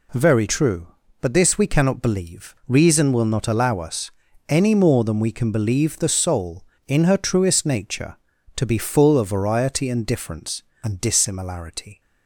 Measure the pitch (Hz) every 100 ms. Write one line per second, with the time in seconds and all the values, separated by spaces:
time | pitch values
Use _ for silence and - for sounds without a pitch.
0 | _ 120 165 123 104 - 143 87 85 _
1 | _ _ 135 131 185 - 208 156 135 113
2 | 120 101 85 98 - _ - 127 170 156
3 | 143 123 110 107 - 110 127 101 80 -
4 | - _ _ _ - 147 208 208 180 127
5 | 110 107 113 - 117 107 107 131 151 -
6 | 165 - 180 131 87 85 - _ - 143
7 | 170 196 - 185 185 - 156 120 - -
8 | - - _ _ - - 117 113 - -
9 | 147 143 98 101 101 113 135 - 131 120
10 | 107 117 - 78 - - _ _ 107 95
11 | 113 - - 95 92 87 82 - 104 101
12 | _ _